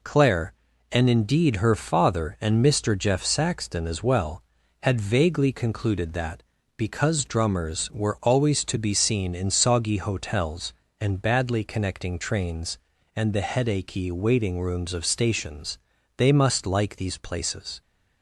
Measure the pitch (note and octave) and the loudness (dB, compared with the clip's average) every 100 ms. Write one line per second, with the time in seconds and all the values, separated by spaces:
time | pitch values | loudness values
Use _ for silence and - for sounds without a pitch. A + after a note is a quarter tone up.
0 | - D3 C#3 F2 D#2+ _ _ _ _ B2 | 0 4 4 4 -2 _ _ _ _ 2
1 | B2+ A#2 G#2 D3+ E3 G2+ A2+ G#2+ - E3 | 4 4 4 2 2 2 2 2 2 2
2 | D#3+ F2 D#2 - G#2+ A2 C#3 C#3+ - G2 | 4 2 -6 -4 2 4 4 4 0 0
3 | G#2 F#2 - - E3 E3+ - F2 E2 E2 | 0 0 0 0 -2 -4 -6 -4 -4 -2
4 | A#2+ B2+ D#2 D#2 _ _ _ _ C3 B2 | 0 0 0 -8 _ _ _ _ 0 0
5 | G2 A#2+ F3 D3+ C#3 - A#2 G#2 A#2 F#2+ | 2 2 2 2 0 0 -4 0 0 0
6 | E2+ D#2+ E2 - _ _ _ - A2 - | -2 -4 -6 -8 _ _ _ -6 -6 0
7 | D3 D#3+ - A#2 A2 F#2 D#2+ D#2+ - G2 | 0 0 -2 0 0 0 -4 -6 -8 -4
8 | G#2 - A#2+ C3 D3+ C#3+ - A#2 G#2+ G2 | -4 0 2 4 4 2 -2 -2 0 0
9 | - G#2+ F#2 F2 F#2+ - B2 A#2+ A2 G#2 | 0 0 -2 -2 -2 2 4 2 2 -2
10 | G#2+ F#2+ - G#2+ D#2+ E2 - - _ _ | -2 -4 -2 -2 -2 -6 -10 -14 _ _
11 | G#2 F#2+ G#2+ B2 B2+ A#2 G2+ A2+ G2 - | -2 0 0 0 0 -2 -2 -2 -2 -2
12 | F#2 F2 - A2 F2+ D#2+ D#2+ - _ _ | -6 -6 -2 -2 -2 -4 -8 -10 _ _
13 | _ - A2 G2+ F#2 B2+ A#2 G2 F#2 G2 | _ -2 0 0 -2 -2 0 -2 -4 -6
14 | F2+ F2 G#2+ B2+ G#2 F2+ F2+ F2 F2 F2 | -4 -2 2 2 2 -2 -2 -2 -4 -4
15 | - - A#2 G#2+ D#2 D2+ - - _ _ | -4 0 0 0 -6 -12 -12 -12 _ _
16 | _ - B2+ C#3+ C3 - G2 F#2+ G#2 - | _ 0 4 6 4 0 0 0 0 -4
17 | F#2+ - - F2 - - - - _ _ | -8 -6 -8 -6 -6 -8 -12 -16 _ _
18 | _ _ | _ _